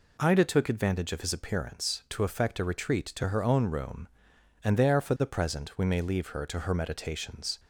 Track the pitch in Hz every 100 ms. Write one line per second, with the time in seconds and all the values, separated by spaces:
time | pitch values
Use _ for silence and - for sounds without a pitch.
0 | _ - 156 185 175 147 135 113 101 92
1 | 85 - 87 - - 95 71 - - -
2 | _ - 101 - 117 - 90 90 - 101
3 | - - 95 107 107 135 110 76 65 -
4 | 85 _ _ _ _ _ 107 104 135 143
5 | - 127 135 - 82 76 73 - 92 87
6 | 87 95 87 73 73 87 92 90 80 78
7 | - 78 - 76 - -